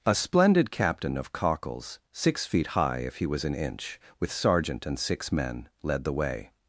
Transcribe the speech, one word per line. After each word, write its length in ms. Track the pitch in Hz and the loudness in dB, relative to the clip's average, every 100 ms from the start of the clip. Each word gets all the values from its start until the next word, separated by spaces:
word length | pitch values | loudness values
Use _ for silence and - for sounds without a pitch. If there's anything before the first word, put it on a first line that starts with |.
A 120 | - | 2
splendid 560 | 104 - 175 196 180 - | 0 2 6 8 6 4
captain 440 | - 92 78 78 | 2 0 0 -2
of 160 | 67 65 | -4 -6
Cockles, 680 | - 85 78 71 62 - - _ | -2 0 0 -4 -10 -12 -16 _
six 360 | - 165 151 - | 0 0 0 0
feet 220 | 90 76 | 0 2
high 320 | - 73 62 | 2 2 0
if 180 | 64 - | -6 -4
he 80 | 80 | -2
was 180 | 71 | -2
an 100 | 76 | -2
inch, 460 | 71 73 50 - - - _ | -2 -4 -6 -12 -14 -20 _
with 140 | 87 | -6
sergeant 540 | - 117 90 78 65 78 | 0 2 4 2 -4 -4
and 120 | 71 | -4
six 320 | - 90 - | -2 -4 -2
men, 380 | 78 64 60 67 _ | -2 -2 -6 -12 _
led 240 | 76 69 69 | -4 -2 -2
the 80 | |
way. 380 | 71 71 57 50 _ | -2 -2 -4 -10 _